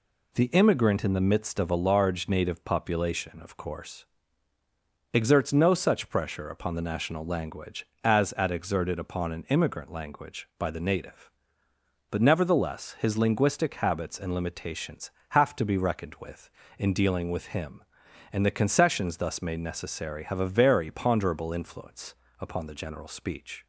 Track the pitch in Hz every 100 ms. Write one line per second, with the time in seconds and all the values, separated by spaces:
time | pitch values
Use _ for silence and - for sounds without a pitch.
0 | _ _ _ - 123 175 214 147 113 98
1 | 101 95 95 98 - - 87 87 92 101
2 | 95 90 - 95 90 85 - 85 - 85
3 | 87 85 - 85 82 - - 76 - -
4 | _ _ _ _ _ _ _ _ _ _
5 | _ 117 113 143 135 139 165 175 - 120
6 | - 95 78 - 76 - 90 82 85 80
7 | - 80 80 85 80 80 - - - _
8 | 117 107 98 - 95 87 90 98 87 82
9 | 80 90 85 82 - 143 165 - 73 82
10 | 76 - 76 - - _ 85 80 87 95
11 | - - - _ _ _ _ _ _ _
12 | _ 104 120 165 175 160 80 - - -
13 | 110 107 113 110 139 - 117 - 101 82
14 | 80 - 95 90 87 - 85 80 - 71
15 | - _ _ 147 143 - 107 95 90 82
16 | 78 - - - - _ - - 101 95
17 | 98 90 87 87 - 95 78 - _ _
18 | - - - 101 101 - 104 - 170 -
19 | 90 - 82 - 87 82 82 - 90 -
20 | 80 76 76 95 92 98 135 110 80 -
21 | 120 110 98 80 82 82 82 - - -
22 | - - _ _ - 92 78 76 80 78
23 | 76 - - 71 - -